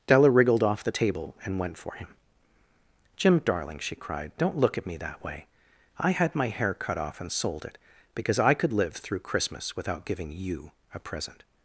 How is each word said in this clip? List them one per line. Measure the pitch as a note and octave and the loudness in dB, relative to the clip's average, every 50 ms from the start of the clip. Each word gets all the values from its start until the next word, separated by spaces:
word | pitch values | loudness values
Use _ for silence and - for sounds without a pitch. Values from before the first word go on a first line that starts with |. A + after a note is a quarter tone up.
| _ | _
Della | - C3 C3+ C#3+ C#3+ | 6 6 8 8 8
wriggled | B2 B2 B2 B2 A#2 A2+ A2+ | 8 8 6 6 6 4 4
off | G#2 G#2+ - | 2 2 0
the | - A2+ | -4 -6
table | - - A#2 G#2 F#2 F2+ D#2 - - - - | -2 0 0 0 0 -2 -8 -8 -12 -10 -8
and | G2+ F#2+ F#2 | -6 -4 -2
went | F2+ F2 E2 | -4 -4 -6
for | - - - - | -10 -12 -12 -12
him. | - E2+ - - _ _ _ _ _ _ _ _ _ _ _ _ _ _ _ _ _ _ _ _ | -12 -14 -16 -16 _ _ _ _ _ _ _ _ _ _ _ _ _ _ _ _ _ _ _ _
"Jim, | - - F#3+ F3+ D#3+ | 4 6 6 6 6
darling," | - - F2+ F2 D2+ D2 D#2 D2+ | 4 2 0 0 -4 -6 -8 -8
she | - - - | -8 -10 -10
cried, | - - - D#2+ D2 D2+ D#2 _ | -10 -8 -8 -6 -6 -6 -10 _
"don't | - D#3 F#3+ - | -2 -2 -2 2
look | D3+ C3 - - | 4 2 2 2
at | - - | -2 -6
me | F2+ E2+ | -6 -8
that | D#2+ E2 D#2 D2 - - | -6 -8 -10 -10 -8 -10
way. | E2 D2 D2 - _ _ _ _ _ _ _ _ _ _ | -10 -10 -10 -16 _ _ _ _ _ _ _ _ _ _
I | - - F3+ | -2 0 0
had | F#3 - F3 D#3 - | 2 2 0 0 0
my | D#3 B2+ A2+ | -2 -2 -2
hair | G#2 - A#2 G2 F#2 | -2 -2 -2 -2 0
cut | _ - - E2+ | _ -4 -4 -4
off | E2 D#2 D2+ - - | -4 -4 -6 -8 -10
and | F2 F2 | -10 -6
sold | - - - F#2+ D#2+ D2+ - | -6 -4 -2 -4 -4 -6 -10
it | - - - _ _ _ _ _ _ _ | -12 -16 -16 _ _ _ _ _ _ _
because | - F2 - G#2 | -4 -2 0 0
I | A#2 A2+ B2 D3 | 4 4 4 4
could | - - D3+ | 4 2 0
live | A2+ G#2 F#2+ D#2+ - | 2 2 0 0 -2
through | - - - G#2 F2+ | -12 -8 -6 -6 -6
Christmas | - - - F#2+ - - - - - - - | -4 -2 -2 -2 -2 -2 -8 -10 -10 -10 -8
without | F#2 F2 - F2 - - | -6 -6 -6 -6 -6 -4
giving | - G2 E2+ E2+ D2+ | -6 -6 -6 -6 -8
you | D2+ F2+ F#2+ F#2 F2 C#2 D2 - _ _ _ _ - | -8 -8 -6 -6 -6 -6 -8 -16 _ _ _ _ -14
a | E2+ | -14
present. | _ - - D#2 - - - _ - _ _ _ | _ -8 -8 -8 -10 -10 -14 _ -20 _ _ _